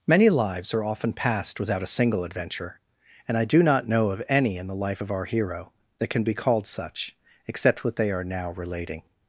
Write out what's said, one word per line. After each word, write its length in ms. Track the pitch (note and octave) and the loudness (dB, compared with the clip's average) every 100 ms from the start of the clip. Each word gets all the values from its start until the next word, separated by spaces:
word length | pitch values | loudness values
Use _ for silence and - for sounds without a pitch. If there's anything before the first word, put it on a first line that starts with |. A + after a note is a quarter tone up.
| - | 4
Many 220 | F3 A3 | 6 6
lives 440 | D3+ G#2 F2+ F2+ | 4 0 -2 -2
are 100 | A2 | -2
often 300 | G#2+ G#2+ A#2 | -2 -2 -4
passed 460 | - B2 A2 - - | -2 -2 0 -4 -4
without 240 | G2+ F#2+ | -2 -2
a 40 | F#2+ | 4
single 360 | - A#2+ G#2 | 6 6 2
adventure, 560 | F2 F2 E2+ - F2 - _ _ _ - - | -4 -6 -8 -8 -8 -12 _ _ _ -14 -4
and 100 | A2+ | -2
I 80 | |
do 160 | A2 D#3+ | 4 4
not 260 | E3+ C3+ A2 | 6 2 2
know 220 | A2+ G#2+ | 2 2
of 140 | G2 - | -2 0
any 300 | C#3 B2 F2+ | 0 0 -2
in 80 | |
the 100 | F#2 | -6
life 280 | F#2+ G2 G2 | -4 -4 -4
of 100 | G2+ | -4
our 140 | F#2+ F#2+ | -4 -2
hero 480 | A2+ G2 E2+ F2 _ _ _ | -2 -2 -6 -12 _ _ _
that 120 | A#2 | -4
can 140 | B2 | -2
be 100 | A2 | -2
called 320 | A2 - A2+ G#2 | -2 0 0 0
such, 520 | - E2 - - _ _ _ - | -2 -4 -8 -10 _ _ _ -6
except 360 | - B2+ - | 2 2 2
what 140 | A#2+ - | -4 -2
they 120 | G#2+ | -2
are 140 | F#2 | -2
now 280 | F2+ F#2 F2+ | -4 -6 -6
relating. 520 | F2 F2 F2 E2+ E2 _ _ | -6 -6 -6 -8 -10 _ _